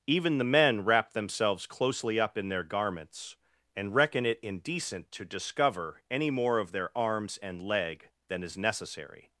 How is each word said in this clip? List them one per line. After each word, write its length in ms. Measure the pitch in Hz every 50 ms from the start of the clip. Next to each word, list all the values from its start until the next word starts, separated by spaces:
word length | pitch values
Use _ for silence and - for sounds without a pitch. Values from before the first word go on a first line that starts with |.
| _
Even 300 | - 147 180 170 170 151 135
the 40 | 120
men 400 | 123 135 151 156 139 117 104 95
wrap 300 | 107 113 113 107 - -
themselves 540 | 113 104 95 - - 113 104 98 90 -
closely 520 | - - - 127 131 127 - - 113 110 110
up 180 | 110 107 _
in 120 | 110 98 98
their 140 | 95 92 85
garments, 720 | 78 101 101 104 101 90 82 78 - - - - - - _ _ _ _ _ _ _ _
and 200 | 98 101 101 101
reckon 300 | 135 147 151 - 131 120
it 140 | 117 113 -
indecent 720 | - 107 95 90 85 139 170 175 - - 101 90 85 _
to 120 | - - 101
discover 760 | 87 - 95 - - - - 143 139 101 90 85 80 - - _ _
any 200 | 123 139 156 151
more 280 | 135 127 120 123 120
of 140 | 113 101 85
their 240 | 90 98 90 85 _
arms 400 | 120 117 110 110 107 107 98 -
and 240 | - 101 95 90 87
leg 480 | 90 101 104 101 87 82 80 76 - - _ _ _
than 160 | _ 92 90 90
is 140 | 82 82
necessary. 720 | 95 98 110 107 - 90 - - 82 73 - - - - _ _ _